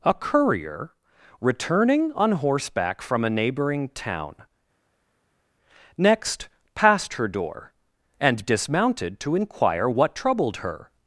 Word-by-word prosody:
A - - +3
courier, 90 - 0 0.5
returning 220 - +2
on 215 -3 +2
horseback 145 -6 -2
from 125 -3 -1
a 115 - +1
neighboring 135 +5 -1
town, 80 - -7 1.6
next 215 +5 +2 0.3
passed 210 -4 +4
her 115 -4 -2
door, 95 - -8 0.4
and 120 -8 +2
dismounted 145 - 0
to 150 +4 -1
inquire 200 -9 0
what 130 +5 +2
troubled 260 -1 -1
her. - - -9
145 Hz, 110 wpm, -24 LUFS, -, 1.6 s, passed